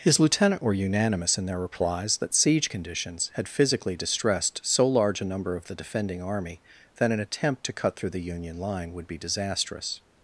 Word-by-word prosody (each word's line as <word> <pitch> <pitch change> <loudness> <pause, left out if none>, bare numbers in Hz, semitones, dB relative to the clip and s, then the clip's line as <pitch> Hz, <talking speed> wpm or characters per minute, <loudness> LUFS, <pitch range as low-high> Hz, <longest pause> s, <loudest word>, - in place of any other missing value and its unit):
His 170 -8 +7
lieutenant 190 +4 +5
were 110 -4 +2
unanimous 95 -1 +2
in 95 - -4
their 90 -1 -4
replies 90 +3 0
that - - -6
siege 155 0 +5
conditions 85 -2 -4
had - - -5
physically 130 -10 +1
distressed - - +1
so 125 - +5
large 105 -7 +2
a 100 - -4
number 95 -2 -4
of 85 - -16
the - - -10
defending 100 -6 -5
army 90 -3 -6 0.3
that 120 -1 +2
an 110 - 0
attempt 130 +6 -2
to - - -3
cut - - -2
through - - -5
the 90 - -6
Union 85 -1 -9
line 90 -2 -6
would 85 -2 -11
be 85 -2 -10
disastrous. 95 +2 -3
95 Hz, 195 wpm, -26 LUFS, 90-115 Hz, 0.3 s, His